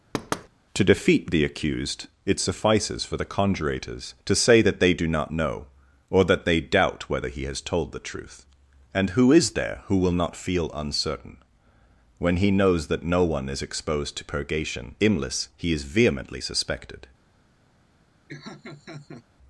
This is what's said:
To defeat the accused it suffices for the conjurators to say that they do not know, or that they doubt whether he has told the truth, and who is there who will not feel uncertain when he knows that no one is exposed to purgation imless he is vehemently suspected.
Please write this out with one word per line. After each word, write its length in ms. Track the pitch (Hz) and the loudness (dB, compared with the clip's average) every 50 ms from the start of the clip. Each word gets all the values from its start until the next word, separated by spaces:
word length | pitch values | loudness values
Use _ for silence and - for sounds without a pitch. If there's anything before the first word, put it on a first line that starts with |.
| _ _ _ - - - - - - - _ _ _ _ _ | _ _ _ -12 -8 -8 -10 -10 -10 -20 _ _ _ _ _
To 80 | - 101 | 2 4
defeat 480 | 90 101 - - - 175 120 - - | 4 4 4 6 4 4 4 2 0
the 120 | 87 80 71 | 0 2 2
accused 640 | 71 - - - 76 67 62 69 - - - - _ _ _ _ | 0 -2 -4 -4 -4 -4 -4 -6 -6 -8 -10 -14 _ _ _ _
it 140 | 95 92 - | -2 -2 0
suffices 640 | - - - - - 107 110 104 - - 60 55 - | -2 -6 -6 -2 0 2 2 2 0 -4 -8 -8 -8
for 120 | - 82 | -8 -6
the 80 | 78 - | -8 -8
conjurators 880 | - - - 98 98 92 - 80 71 67 64 - - 58 62 - - - _ _ | -6 -2 -2 0 0 0 0 -2 -4 -4 -4 -8 -10 -12 -12 -14 -16 -20 _ _
to 100 | - 101 | -2 0
say 280 | - - - 117 117 | 2 6 6 6 8
that 180 | 110 101 - - | 6 4 2 4
they 120 | 95 90 | 2 2
do 140 | 87 - 87 | 4 2 0
not 260 | 80 80 78 69 - | -2 0 -2 -4 -4
know, 360 | 78 80 80 69 55 50 - - _ _ _ _ _ _ _ _ | -4 -2 -2 -2 -4 -8 -12 -16 _ _ _ _ _ _ _ _
or 140 | 95 95 95 | 2 4 4
that 220 | 82 92 80 - | 4 2 2 2
they 160 | 90 85 82 | 0 0 0
doubt 480 | 69 - - 95 87 67 50 - - - | 0 0 2 2 2 2 0 -6 -6 -6
whether 180 | 73 65 60 64 | -4 -4 -4 -6
he 160 | 65 69 67 | -8 -8 -8
has 160 | 67 69 - | -8 -8 -10
told 320 | - - 92 85 78 - | -6 -4 -2 -2 -2 -4
the 80 | - 64 | -8 -12
truth, 460 | - - - - - - - - _ _ _ _ _ _ _ _ _ _ - | -12 -12 -12 -12 -14 -16 -20 -20 _ _ _ _ _ _ _ _ _ _ 0
and 160 | 98 95 92 | 0 0 2
who 200 | 90 131 127 123 | 4 4 6 8
is 220 | 151 170 143 - | 8 6 6 4
there 300 | - - 64 53 50 - - | -4 -4 -4 -4 -8 -10 -4
who 120 | - 101 95 | -2 0 2
will 140 | 90 90 | 2 2
not 240 | 87 87 87 - - | 2 0 -2 -4 -6
feel 360 | - - 92 90 87 80 - - | -10 -6 -2 -2 -2 -2 -2 -6
uncertain 600 | 73 76 73 76 - - 80 67 - - 50 - - _ _ _ _ _ _ _ _ _ _ _ _ _ _ _ _ | -8 -8 -4 -4 -4 -4 -4 -6 -8 -12 -20 -20 -20 _ _ _ _ _ _ _ _ _ _ _ _ _ _ _ _
when 200 | 87 87 90 87 | 0 0 2 2
he 120 | 98 101 | 2 2
knows 360 | 98 98 98 95 87 85 76 | 4 4 4 4 4 2 0
that 180 | - 85 76 - | -4 -4 -4 0
no 200 | 82 87 90 90 | 0 2 2 2
one 260 | 82 78 69 67 67 | 2 0 -2 -4 -6
is 120 | 69 - | -6 -8
exposed 540 | 73 - - - - - 78 73 71 - - | -8 -8 -10 -8 -4 -4 -4 -2 -4 -6 -10
to 80 | - - | -12 -12
purgation 680 | - - 73 69 - 78 78 78 - - - 60 58 - _ | -8 -6 -6 -4 -4 -4 -4 -4 -4 -8 -10 -12 -14 -4 _
imless 480 | 101 107 104 78 67 62 - - - - _ _ | 2 2 2 0 -2 -4 -6 -8 -8 -10 _ _
he 160 | - 85 80 | -2 -2 -2
is 100 | 76 71 | -2 -2
vehemently 560 | 69 73 107 120 - 73 65 58 - 65 64 | -2 2 2 2 2 2 -2 -8 -10 -12 -12
suspected. 720 | - - - - - - 76 - - - - - - - _ _ _ _ _ _ _ _ _ _ _ _ _ _ _ _ _ _ _ _ _ _ _ _ - - - 214 180 147 _ 196 156 147 _ - 160 147 147 _ 135 117 _ _ _ _ - | -10 -6 -6 -6 -4 -4 -8 -8 -8 -18 -18 -18 -20 -20 _ _ _ _ _ _ _ _ _ _ _ _ _ _ _ _ _ _ _ _ _ _ _ _ -20 -18 -18 -20 -20 -18 _ -20 -20 -18 _ -18 -18 -18 -18 _ -20 -20 _ _ _ _ -20